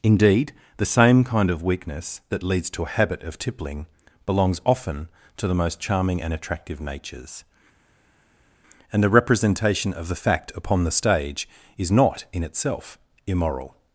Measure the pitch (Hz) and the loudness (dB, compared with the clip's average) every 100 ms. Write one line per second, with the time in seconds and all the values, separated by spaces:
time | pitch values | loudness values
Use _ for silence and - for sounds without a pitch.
0 | 110 104 104 98 - - _ - 104 - | 4 6 6 4 0 -8 _ -6 0 6
1 | 117 127 123 113 95 82 87 92 - 73 | 6 6 4 2 0 0 0 -2 -4 -10
2 | - - _ 95 90 92 80 - 80 - | -12 -16 _ -6 -2 -2 -2 -8 -6 0
3 | 101 90 80 - - - 76 73 76 _ | 0 -2 -10 -8 -10 -8 -10 -10 -12 _
4 | _ _ - 98 92 87 - 127 - 71 | _ _ -2 2 2 2 0 0 -2 -8
5 | 80 _ _ - 98 90 85 - - 95 | -10 _ _ -6 -2 0 0 -4 -4 0
6 | 92 90 80 80 - 87 - 76 73 69 | 0 -2 -4 -6 -6 -8 -8 -10 -10 -10
7 | - 62 64 - _ _ _ _ _ _ | -12 -16 -16 -20 _ _ _ _ _ _
8 | _ _ _ _ _ _ _ _ _ 104 | _ _ _ _ _ _ _ _ _ 0
9 | 104 113 - 113 110 90 107 98 98 85 | 6 6 6 2 2 2 0 0 -4 -6
10 | 82 87 110 90 - - - 95 82 - | -6 -2 0 -2 -4 -14 -2 0 0 0
11 | 113 90 71 71 - - _ - 90 107 | 0 0 -2 -8 -12 -16 _ -10 0 4
12 | 131 - - 90 82 - - - - - | 2 0 -10 -6 -6 -6 -6 -6 -10 -20
13 | _ _ - 90 82 65 65 _ _ | _ _ -4 -2 -2 -4 -10 _ _